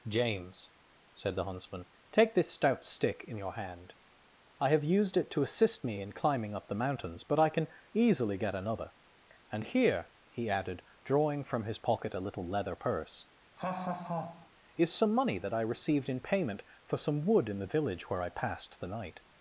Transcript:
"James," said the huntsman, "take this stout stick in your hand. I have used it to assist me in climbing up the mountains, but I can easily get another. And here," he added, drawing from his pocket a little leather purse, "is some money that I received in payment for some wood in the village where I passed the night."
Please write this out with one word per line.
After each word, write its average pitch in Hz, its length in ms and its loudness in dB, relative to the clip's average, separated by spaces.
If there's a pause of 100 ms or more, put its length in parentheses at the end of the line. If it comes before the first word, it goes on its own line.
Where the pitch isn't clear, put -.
"James," 104 640 -2 (420)
said 95 220 -4
the 92 100 -2
huntsman, 92 400 -8 (260)
"take 220 220 6
this 170 160 4
stout - 340 2
stick - 440 0
in 117 100 -8
your 95 160 -6
hand. 90 400 -10 (640)
I 135 100 2
have 147 140 4
used 185 320 2
it - 140 2
to 143 140 2
assist - 400 2
me 107 180 -2
in 98 100 -8
climbing 113 440 0
up - 140 -6
the 104 60 -2
mountains, 107 480 -4
but 147 140 0
I 156 120 6
can 160 180 0 (260)
easily 165 440 4
get 98 180 -2
another. 101 380 -4 (580)
And 110 120 -4
here," 143 460 2 (180)
he 113 220 -4
added, 95 320 -2 (220)
drawing 147 400 0
from 117 220 -4
his 110 120 -4
pocket 110 380 -2
a 92 100 -4
little 98 220 -6
leather 98 280 -2
purse, - 520 -4 (1500)
"is 165 140 4
some 214 220 4
money 226 240 2
that 98 160 -4
I 113 60 0
received 123 480 2
in 127 140 -4
payment 147 420 -2 (220)
for - 100 -2
some 147 280 0
wood 170 260 4
in 98 100 -4
the 98 140 -4
village 139 360 -2
where 90 120 -2
I 87 80 -2
passed - 500 -6
the 90 80 -8
night." 98 340 -10 (180)